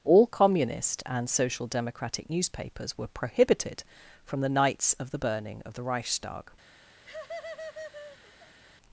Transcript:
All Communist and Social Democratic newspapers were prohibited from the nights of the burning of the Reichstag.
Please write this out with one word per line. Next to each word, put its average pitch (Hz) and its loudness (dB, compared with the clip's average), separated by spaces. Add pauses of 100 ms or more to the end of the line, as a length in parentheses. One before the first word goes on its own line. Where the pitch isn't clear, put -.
All 196 10
Communist 170 2
and 123 -2
Social 123 0
Democratic 120 -6
newspapers - -4
were - -8
prohibited - 2 (420)
from 139 -4
the 135 0
nights 139 2
of 127 -6
the 143 -6
burning 110 -4
of 110 -14
the 123 -10
Reichstag. 120 -6 (2500)